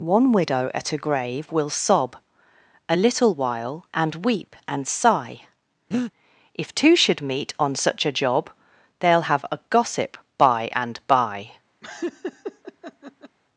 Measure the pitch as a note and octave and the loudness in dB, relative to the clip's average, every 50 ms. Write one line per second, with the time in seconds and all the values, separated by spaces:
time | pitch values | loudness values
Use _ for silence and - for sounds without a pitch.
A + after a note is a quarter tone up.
0 | D#3+ E3 F#3 A3+ C4 C4+ A3+ G3 D#3+ - C#3+ B2+ B2+ C3 - B2+ - - D#3 C#3+ | 0 2 4 4 4 6 4 4 2 2 0 -2 -2 -2 -4 -6 -6 -4 -6 -4
1 | - D3+ D3 C3+ B2 B2 B2 C#3 D#3 - D#3+ D#3+ D3 D3 - - - - G3+ D#3+ | -2 -2 -2 -2 -2 -4 -6 -8 -8 -4 -2 -2 -2 -2 -6 -4 2 2 4 4
2 | C3 A#2+ - - _ _ _ _ _ _ _ _ _ _ _ _ _ - E3 F3 | 2 -2 -6 -18 _ _ _ _ _ _ _ _ _ _ _ _ _ -2 0 2
3 | G3 A#3+ A#3+ - B3+ A3+ F3 C#3 C3+ B2 A#2+ A#2 A#2 B2 C#3+ E3+ _ _ - D#3+ | 2 2 2 4 2 2 2 2 -2 -2 -2 -4 -6 -8 -8 -10 _ _ -2 -2
4 | D#3+ D#3 D3+ E3 F3+ B3 A#3 F3 - _ - - _ - C#3+ C#3 C3+ - - - | -2 -2 -2 -2 -2 -2 -2 -2 -4 _ -20 -18 _ -8 -8 -6 -6 -6 -6 2
5 | - A#3 G3+ D#3 B2 A#2 A#2+ A#2 - _ _ _ _ _ _ _ _ _ F#3 B3 | 4 4 4 2 -4 -8 -16 -18 -20 _ _ _ _ _ _ _ _ _ -6 -4
6 | B3 A3 _ _ _ _ _ _ _ _ _ - D#3+ - - - - D#4 E4+ E4+ | -4 -6 _ _ _ _ _ _ _ _ _ -10 -10 -8 -4 4 6 6 6 6
7 | - - F3 - C#3+ C3+ C3 C#3 C#3+ - - - D3+ C#3 C#3 - - D#3 - - | 4 0 0 -2 -2 -6 -4 -6 -6 -8 -2 -2 -2 0 0 0 -2 -2 -2 0
8 | - D#3 C3 - C#3+ B2+ B2 D3 D#3 - - _ _ _ _ _ _ _ _ _ | -4 -2 -2 0 0 0 0 0 -2 -4 -20 _ _ _ _ _ _ _ _ _
9 | - F3 E3+ E3+ D#3 D3 D3 C#3 - - D3+ - _ _ - A#3 A#3 - - - | 2 4 4 4 4 2 -2 -2 -2 -6 -10 -10 _ _ 0 0 0 0 -4 -6
10 | A#2+ - - - _ _ _ - D3 C3 A#2+ A2+ A2+ - - B2 B2 A#2+ A2+ - | -6 -6 -8 -20 _ _ _ 4 4 4 4 2 -2 -4 -4 -4 -4 -4 -8 -12
11 | _ - C#3 B2+ A#2+ A2 G2+ G2+ G2+ - - _ _ _ _ _ - - - - | _ 2 4 4 4 0 -4 -10 -12 -16 -20 _ _ _ _ _ -20 -20 -12 -8
12 | E4 - - _ - E4 _ _ _ G#4 _ _ _ - _ _ - D#4+ _ _ | -8 -8 -8 _ -14 -14 _ _ _ -14 _ _ _ -20 _ _ -20 -20 _ _
13 | D4 C#4 _ _ D4 - _ _ _ _ _ | -20 -20 _ _ -20 -20 _ _ _ _ _